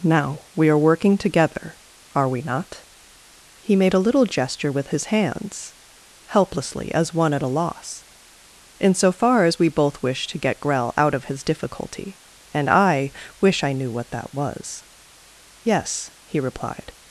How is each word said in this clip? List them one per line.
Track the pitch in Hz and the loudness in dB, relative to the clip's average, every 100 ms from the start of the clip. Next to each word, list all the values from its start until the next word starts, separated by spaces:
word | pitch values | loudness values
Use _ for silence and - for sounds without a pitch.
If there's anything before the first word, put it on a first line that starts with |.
Now | 175 160 143 151 - | 4 2 2 -8 -10
we | - 156 | 2 4
are | 151 | 6
working | 156 165 202 196 | 4 4 4 2
together | 196 170 156 - 160 - - - - | 2 2 2 0 -14 -18 -20 -20 -4
are | 147 135 | 0 0
we | 127 | -2
not?" | 143 127 - - - - - - - - - - | -4 -6 -6 -14 -20 -20 -20 -20 -20 -20 -20 -12
He | - | 0
made | 196 190 | 4 4
a | 190 | 4
little | 190 285 | 4 2
gesture | 240 - 127 - 147 | 2 0 -4 -4 -4
with | 139 135 | -4 -4
his | 147 | -6
hands, | - 214 175 - 208 - - - - - - - | -2 0 0 -4 -10 -12 -16 -20 -20 -20 -20 -20
helplessly | - 214 185 - - - - | 0 2 2 -2 -6 -8 -4
as | - 165 | -2 -2
one | 165 160 | 0 0
at | 143 | 0
a | 135 | -2
loss. | 139 170 - - - - - - - - - - - | -2 -4 -6 -14 -16 -18 -20 -20 -20 -20 -20 -20 0
"In | 196 | 2
so | 185 185 | 4 2
far | 185 240 247 | 2 2 4
as | 170 160 | 2 2
we | 165 | 0
both | 156 143 - | 2 0 0
wish | 127 131 - | -4 -4 -8
to | 156 | -4
get | 139 - | -4 -2
Grell | 143 135 120 - | -2 0 0 0
out | 151 | 0
of | 139 | 0
his | - 139 | -6 -6
difficulty | - 151 - - - - 196 - - - - | -4 -4 -6 -8 -10 -10 -14 -16 -20 -20 -8
and | 151 143 | -4 2
I | 185 196 143 139 - - - | 4 4 2 -2 -8 -20 0
wish | 196 175 | 2 2
I | 143 | -2
knew | 135 131 | -2 -4
what | 117 117 | -6 -8
that | 120 - | -10 -8
was | 135 143 - - - - - - - - - - - | -6 -6 -6 -14 -16 -18 -20 -20 -20 -20 -20 -20 -6
yes," | 226 185 - - - - | 0 0 0 -8 -10 -18
he | - 156 | -6 -4
replied. | 131 - - - - - - | -4 -6 -10 -10 -16 -20 -20